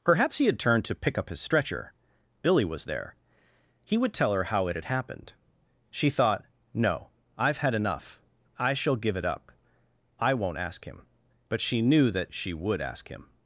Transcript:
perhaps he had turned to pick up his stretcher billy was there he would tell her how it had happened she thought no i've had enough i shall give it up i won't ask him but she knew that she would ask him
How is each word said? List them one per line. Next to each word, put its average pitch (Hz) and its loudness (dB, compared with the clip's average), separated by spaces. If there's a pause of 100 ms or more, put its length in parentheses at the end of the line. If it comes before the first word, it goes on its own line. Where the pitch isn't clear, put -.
perhaps 180 4
he 285 4
had 165 2
turned 117 4
to 110 -4
pick - -2
up 101 -4
his 85 -4
stretcher 139 -2 (480)
billy 156 4
was 80 -6
there 64 -6 (680)
he 214 0
would 240 0
tell 117 2
her 92 2
how 95 0
it 85 -2
had 80 -6
happened - -6 (560)
she - 0
thought 113 2 (300)
no 107 0 (300)
i've 139 0
had 131 0
enough 104 -4 (400)
i 131 0
shall 139 0
give 107 -2
it 87 -4
up - -4 (680)
i 131 2
won't 90 -2
ask 87 -6
him - -16 (420)
but 113 -2
she 117 0
knew 131 4
that 92 -4
she - -6
would 85 -2
ask - -6
him - -16 (140)